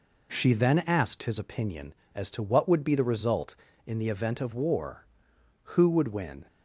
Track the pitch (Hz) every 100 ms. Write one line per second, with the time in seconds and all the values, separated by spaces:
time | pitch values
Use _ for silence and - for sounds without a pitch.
0 | _ _ _ - 131 110 123 156 170 170
1 | 117 - - 107 98 - 110 80 71 -
2 | _ - 98 - 101 127 - 170 143 139
3 | 123 110 120 101 - - - _ - 113
4 | 110 98 113 110 127 113 156 117 71 -
5 | _ _ _ _ _ _ - - 175 165
6 | 135 101 85 69 - _